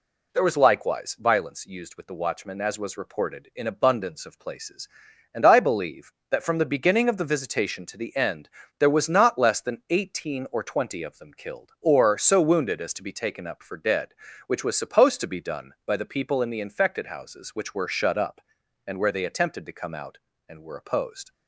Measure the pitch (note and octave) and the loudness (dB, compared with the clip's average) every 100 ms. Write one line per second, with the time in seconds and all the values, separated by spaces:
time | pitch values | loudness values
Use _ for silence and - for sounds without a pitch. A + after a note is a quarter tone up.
0 | _ _ _ E3 F#3 D3+ B2+ G2+ F#2 C2 | _ _ _ 0 0 6 6 6 0 -4
1 | G1+ - A2+ G#2+ D#2 - F#2+ F#2 E2+ - | -8 -2 2 2 0 -14 -14 -14 -14 -16
2 | - F2 E2+ D#2+ G2+ G2 G#2 G#2 G2+ - | -14 -4 -4 -4 -10 -4 -4 -4 -8 -8
3 | F#2 - F2 C#2+ _ - A2+ G2 C3 A#2+ | -10 -6 -6 -6 _ -8 -8 2 2 2
4 | F#2 D#2 D#2+ _ - C#2 - - - - | -6 -10 -18 _ -12 -12 -14 -16 -20 -20
5 | - _ _ A#2 D3 A#3+ E3+ A2 F2 C#2 | -20 _ _ 4 6 6 4 0 -2 -8
6 | - _ _ B2+ - E3 C#3+ C#3 F3 G#3+ | -20 _ _ -2 -2 0 0 2 2 2
7 | A#3+ G3+ D3+ D3 - B2+ G2+ - F2 G2 | 0 -2 -2 -4 -2 -2 -2 -4 -14 -10
8 | A#2+ C3+ A#2 D#2+ - - - _ D3 D3+ | -6 -2 -2 -4 -14 -20 -20 _ 4 4
9 | D3 F3 A3+ - A#2+ G#2 - A#2 _ E3+ | 2 4 4 6 2 2 -6 -10 _ -2
10 | G3+ - D#3 C3+ C3 A#2 - D3+ B2 F#2 | -2 -10 -8 -8 -6 -6 -4 -4 -4 -6
11 | D2+ _ D#2 - - B1+ _ _ E3 C#3 | -10 _ -20 -14 -12 -12 _ _ 4 6
12 | A2 G#2 - G3 D#3 E3+ A2 D#2+ E2+ - | 6 4 4 4 4 2 2 -4 -6 -8
13 | F#2+ - A2 F#2+ E2+ D#2 - F2 G#2+ F2+ | -10 -6 -6 -6 -12 -12 -14 -4 0 0
14 | C2 _ - - - B2+ B2 - - - | -2 _ -20 -20 -6 -4 -2 -4 0 6
15 | C4+ - G2 F2 E2 D2 C2+ _ - G2+ | 6 4 -6 -6 -6 -8 -10 _ -4 -4
16 | G2+ C#3 C3 C#3 A#2 A2+ G2+ - G2 - | -4 -6 -2 -2 0 -4 -8 -2 -2 -2
17 | E2+ D2+ C2+ - - - - G2 F2+ - | -10 -12 -14 -16 -10 -8 -6 -6 -4 0
18 | G2 F2 G2 _ _ _ _ _ - F#2+ | 0 0 -4 _ _ _ _ _ -10 -2
19 | G#2 F#2+ F2+ - E3+ G#2+ E2 - F2 D#2 | -2 -2 -6 -2 -2 -2 -14 -12 -10 -10
20 | D#2 _ _ _ _ D#2+ D#2+ D2 - A#2+ | -12 _ _ _ _ -20 -14 -16 -6 -4
21 | D2+ - - _ | -4 -12 -20 _